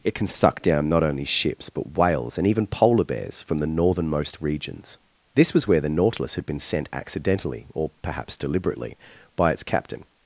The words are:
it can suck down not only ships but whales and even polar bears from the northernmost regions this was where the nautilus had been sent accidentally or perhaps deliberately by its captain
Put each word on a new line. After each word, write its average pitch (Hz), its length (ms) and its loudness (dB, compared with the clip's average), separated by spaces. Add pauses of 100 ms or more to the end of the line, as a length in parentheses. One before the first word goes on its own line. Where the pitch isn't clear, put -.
it - 120 0
can 104 120 0
suck - 340 2
down 76 280 2
not 80 140 4
only 71 220 -2
ships - 440 -2
but - 260 -8
whales 80 420 0
and 87 100 2
even 107 180 2
polar 113 380 4
bears 55 380 -6
from 80 180 -4
the 76 80 0
northernmost 80 760 0
regions - 560 -6 (380)
this 156 180 4
was 160 140 2
where 87 140 4
the 76 80 -2
nautilus 80 460 0
had 73 100 -4
been 73 140 -6
sent - 320 -2
accidentally 71 840 -4
or 78 180 -2 (100)
perhaps 71 340 -8
deliberately 71 640 -4 (380)
by 85 160 4
its - 120 -4
captain - 420 -4 (200)